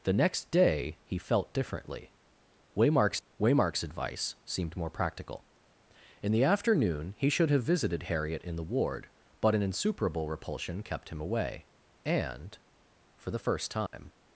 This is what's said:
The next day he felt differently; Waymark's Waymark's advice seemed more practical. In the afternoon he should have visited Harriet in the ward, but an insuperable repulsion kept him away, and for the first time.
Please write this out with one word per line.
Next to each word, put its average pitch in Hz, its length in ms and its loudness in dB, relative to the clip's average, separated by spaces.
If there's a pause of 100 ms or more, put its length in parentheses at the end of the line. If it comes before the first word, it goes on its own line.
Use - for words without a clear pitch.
The 95 100 2
next 139 360 0
day 80 560 2
he 90 140 -2
felt 101 340 0
differently; - 600 -6 (640)
Waymark's 123 460 4 (180)
Waymark's 110 440 4
advice - 500 -6 (100)
seemed 82 320 -4
more 82 140 -2
practical. - 560 -6 (800)
In 104 80 2
the 113 120 4
afternoon 113 760 2
he 139 100 2
should 151 220 2
have 131 200 2
visited 87 320 0
Harriet 80 380 -2
in 85 140 -4
the 82 80 -4
ward, 80 480 -2 (300)
but 107 120 6
an 107 80 2
insuperable 92 680 0
repulsion 78 540 -6
kept - 280 -8
him 76 120 -6
away, 82 460 -4 (360)
and 85 540 -4 (580)
for - 140 -10
the - 160 -6
first - 240 -2
time. - 440 -6 (220)